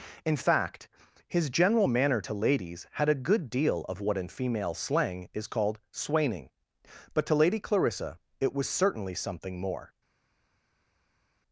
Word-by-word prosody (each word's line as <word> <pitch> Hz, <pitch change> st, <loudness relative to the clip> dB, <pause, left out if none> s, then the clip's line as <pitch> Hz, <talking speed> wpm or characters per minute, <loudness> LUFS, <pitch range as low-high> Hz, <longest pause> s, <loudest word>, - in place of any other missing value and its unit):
In 155 Hz, -1 st, +3 dB
fact, 140 Hz, -, +1 dB, 0.4 s
his 170 Hz, -6 st, 0 dB
general 200 Hz, -, +5 dB
manner 125 Hz, -2 st, +3 dB
to 105 Hz, +2 st, -5 dB
ladies 100 Hz, -6 st, 0 dB
had 150 Hz, 0 st, 0 dB
a 150 Hz, -, +5 dB
good 155 Hz, -, +1 dB
deal 135 Hz, +6 st, +1 dB
of 95 Hz, 0 st, -5 dB
what 100 Hz, -1 st, 0 dB
in 90 Hz, -1 st, -5 dB
female 110 Hz, -9 st, -2 dB
slang 90 Hz, -1 st, -1 dB
is 105 Hz, 0 st, -5 dB
called 110 Hz, -1 st, -1 dB
swaining; 145 Hz, -, -1 dB, 0.6 s
but -, -, +2 dB
to -, -, +1 dB
Lady 160 Hz, +8 st, +5 dB
Clarissa 120 Hz, -, 0 dB, 0.2 s
it 135 Hz, -, +1 dB
was 140 Hz, -1 st, -1 dB
certainly 110 Hz, -, +1 dB
something 90 Hz, 0 st, -5 dB
more. 95 Hz, 0 st, -6 dB
125 Hz, 145 wpm, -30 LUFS, 95-150 Hz, 0.6 s, general